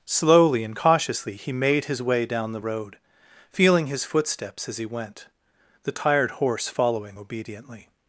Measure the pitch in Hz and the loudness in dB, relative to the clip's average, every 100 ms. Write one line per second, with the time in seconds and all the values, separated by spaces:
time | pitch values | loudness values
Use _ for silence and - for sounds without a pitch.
0 | - - 156 165 165 123 110 110 160 160 | -4 0 6 8 8 2 -4 0 4 4
1 | - 113 - 101 - 127 135 147 139 127 | 2 -6 -8 -10 -8 -2 2 0 -2 -4
2 | 123 123 117 117 110 110 110 110 104 - | 0 0 0 -4 -4 -6 -6 -6 -8 -16
3 | _ _ _ - _ - 185 175 143 135 | _ _ _ -20 _ 2 4 4 2 -6
4 | - 156 151 - 98 - - 110 113 117 | -2 -2 -2 -8 -10 -10 -12 -8 -8 -8
5 | 110 - - _ _ _ _ _ - - | -10 -14 -20 _ _ _ _ _ -10 -2
6 | 151 147 123 - 131 113 - - 120 113 | 2 2 2 0 -2 0 -4 0 0 0
7 | 104 101 101 113 110 104 131 113 - _ | -8 -16 -12 -10 -10 -14 -16 -20 -20 _